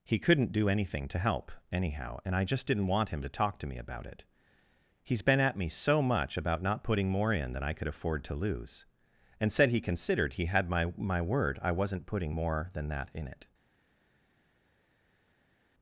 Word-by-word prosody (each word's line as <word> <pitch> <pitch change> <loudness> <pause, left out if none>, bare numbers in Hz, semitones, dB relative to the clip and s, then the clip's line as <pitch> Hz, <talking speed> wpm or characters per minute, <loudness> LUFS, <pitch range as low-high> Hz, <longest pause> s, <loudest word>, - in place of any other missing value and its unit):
He 110 - 0
couldn't 160 -9 +5
do 105 -1 +2
anything 95 -9 -1
to - - -3
help, - - -1 0.2
anyhow, 75 -8 -4
and 95 -1 -1
I 95 - +2
just 130 +7 -1
didn't 100 -2 +2
want 100 +2 +2
him 75 - -5
to 70 - -6
talk 105 +8 -1
to 75 - -6
me 65 -3 -8
about - - -10
it, - - -16 0.8
he's 120 -5 -1
been 135 +5 +6
at 135 -3 +3
me 90 -4 -2
so 145 - +3
much 125 -4 0
about 80 -1 -1
not 100 +3 -1
putting 100 -4 +1
more 105 +4 +2
in 70 -10 -2
than 65 +2 -6
I 75 +2 -2
could - - -6
afford 80 -5 -4
to - - -6
lose, - - -5 0.5
and 110 -1 +2
said 145 -3 +7
he 120 -2 +1
considered 85 -1 +2
he 85 - -2
had 95 0 +2
my, 85 -1 +1
my 95 -4 -1
word 85 - 0
I - - +1
wasn't 95 +1 -2
putting 85 -7 -4
more 80 +1 -2
than 75 0 -5
that 70 -3 -5
in 80 -3 -8
it. - - -16
95 Hz, 200 wpm, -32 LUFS, 80-105 Hz, 0.8 s, said